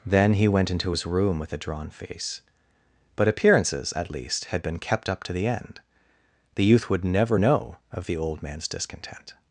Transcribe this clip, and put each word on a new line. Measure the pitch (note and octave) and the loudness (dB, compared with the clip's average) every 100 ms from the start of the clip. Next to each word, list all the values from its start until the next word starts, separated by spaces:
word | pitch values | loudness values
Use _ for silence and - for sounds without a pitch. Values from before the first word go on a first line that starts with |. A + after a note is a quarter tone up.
Then | - G2 G#2 | 4 4 6
he | G#2 G#2+ | 4 4
went | G2 F2+ | 4 2
into | F2 F2+ | -2 -2
his | E2 | -4
room | E2+ F2+ G2+ D#2+ | -2 0 0 -2
with | D2+ | -6
a | D#2 | -8
drawn | - D2+ D#2 | -8 -8 -10
face. | - - - - - _ _ _ _ _ _ _ | -12 -14 -10 -10 -12 _ _ _ _ _ _ _
But | - G#2+ | 0 0
appearances | - G#3 E3+ F2+ C#2 - | 4 6 6 4 -4 -6
at | - F2 | -6 -6
least | C#2+ B1 - | -8 -8 -8
had | - F2 | -4 -4
been | D#2+ E2+ | -4 -6
kept | - A2 - | -4 -2 -2
up | F#2 | -6
to | - | -6
the | F2+ G#2+ | -4 -2
end; | A#2 - - _ _ _ _ _ _ _ | -4 -8 -20 _ _ _ _ _ _ _
the | - | 2
youth | G2+ A#2 - | 6 6 4
would | F#2+ | 0
never | F#2 F#2+ A2+ | 2 0 2
know | G#2+ G#2+ C#3+ - - _ | 4 4 2 -2 -16 _
of | - F2+ | -10 -6
the | E2 | -4
old | D#2+ D#2 | -4 -4
man's | D2 D2+ - | -8 -10 -8
discontent. | - - - - - - - _ | -8 -10 -12 -16 -18 -20 -20 _